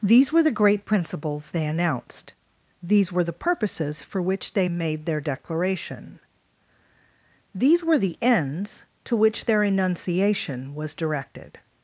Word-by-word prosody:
These 250 +8 +6
were 330 - +7
the 315 -1 +3
great 205 -3 +3
principles 150 -6 -3
they 165 -2 -1
announced; 155 -4 -3 0.5
these 200 +1 +3
were 180 0 +2
the 170 - -4
purposes 190 - -2
for 190 - -4
which 190 +3 -2
they 190 -4 +2
made 160 -3 -3
their 155 -2 -1
declaration; 165 +6 -4 1.4
these 315 - +4
were 325 -2 +4
the 190 -4 -2
ends 195 - 0 0.2
to 235 - -2
which 220 0 +3
their 215 -3 +3
enunciation 185 -7 0
was 155 0 -6
directed. 155 -4 -6
180 Hz, 135 wpm, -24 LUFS, 155-210 Hz, 1.4 s, were